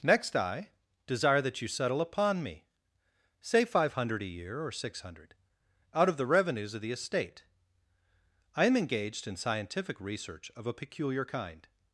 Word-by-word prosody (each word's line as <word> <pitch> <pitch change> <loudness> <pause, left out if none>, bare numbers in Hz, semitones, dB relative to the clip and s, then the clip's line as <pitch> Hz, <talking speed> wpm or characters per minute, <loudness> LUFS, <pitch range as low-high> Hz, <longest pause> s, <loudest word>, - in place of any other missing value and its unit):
Next - - +5
I - - -1 0.3
desire 140 +3 +5
that 130 -2 -3
you 115 - -3
settle 130 +5 0
upon 200 +3 +1
me 90 - -9 0.7
say 230 +1 +5
five 160 - +3
hundred 115 -5 -2
a - - -5
year 85 -1 -8
or - - -5
six - - -6
hundred 80 -2 -17 0.6
out 170 +4 +6
of 175 - 0
the 135 - 0
revenues 125 - +3
of 115 - -7
the 110 +2 -4
estate. 125 0 -3 1.1
I - - +6
am 250 +3 +6
engaged 110 - -1
in 100 - -6
scientific 110 - -3
research 100 +2 -8
of 115 -1 -13
a 120 - -2
peculiar 135 -1 -4
kind. 80 -9 -8
125 Hz, 165 wpm, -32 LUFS, 105-160 Hz, 1.1 s, out